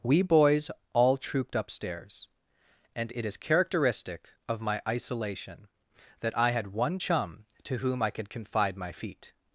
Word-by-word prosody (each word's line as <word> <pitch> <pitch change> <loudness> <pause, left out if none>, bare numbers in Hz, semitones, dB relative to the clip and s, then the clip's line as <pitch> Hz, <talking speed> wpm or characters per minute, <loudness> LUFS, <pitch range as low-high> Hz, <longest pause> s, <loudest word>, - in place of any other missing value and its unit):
We 140 +9 +5
boys 150 -4 +6 0.2
all 125 +2 +6
trooped 130 -1 -4
upstairs 100 -4 -5 0.7
and 115 0 -4
it 120 -2 -4
is 105 - 0
characteristic - - +1 0.2
of 115 -1 -2
my 105 -1 -1
isolation 110 -3 -4 0.5
that 115 0 -2
I 120 +1 +5
had 115 -4 -2
one 125 - 0
'chum' 165 - -1 0.2
to 130 - -2
whom 130 0 -1
I 110 -1 +2
could 105 -1 -8
confide 105 -4 -1
my 90 -2 -7
feat. 85 -2 -11
115 Hz, 150 wpm, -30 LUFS, 105-130 Hz, 0.7 s, boys